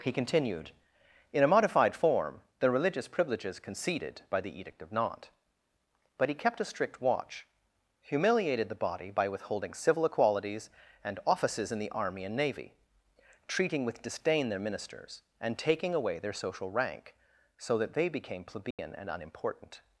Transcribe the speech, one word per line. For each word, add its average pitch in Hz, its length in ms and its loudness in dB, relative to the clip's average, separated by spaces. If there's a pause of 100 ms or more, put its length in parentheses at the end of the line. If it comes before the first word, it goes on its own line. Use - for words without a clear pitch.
He 131 80 2
continued, 120 600 0 (600)
in 143 120 6
a 139 40 8
modified 180 480 6
form, 92 460 2 (180)
the 127 120 4
religious 139 360 0
privileges 113 520 -2
conceded 101 720 -6
by 95 120 2
the 92 180 -10
Edict - 220 -14
of 82 100 -14
Nantes; 110 380 -2 (880)
but 131 100 4
he 147 60 -4
kept 233 260 0
a 214 60 0
strict - 360 -4
watch, - 440 -2 (560)
humiliated 156 680 2
the 101 140 -6
body 92 300 -2
by 101 180 2
withholding 98 460 -4
civil 165 280 4
equalities 107 680 2 (320)
and 101 240 -4
offices 135 440 0
in 113 60 -2
the 104 140 -4
army 95 320 -4
and 98 120 -6
navy, 131 380 -2 (760)
treating 160 380 0
with 117 160 -4
disdain 147 480 0
their 98 100 -2
ministers, - 640 -8 (180)
and 117 200 -4
taking 160 340 0
away 110 240 0
their 101 160 -4
social 95 380 -6
rank, 107 420 -4 (460)
so - 180 0
that 107 160 0
they 170 160 0
became 107 340 -8
plebeian - 520 -10
and 98 120 -10
unimportant. 82 720 -8 (200)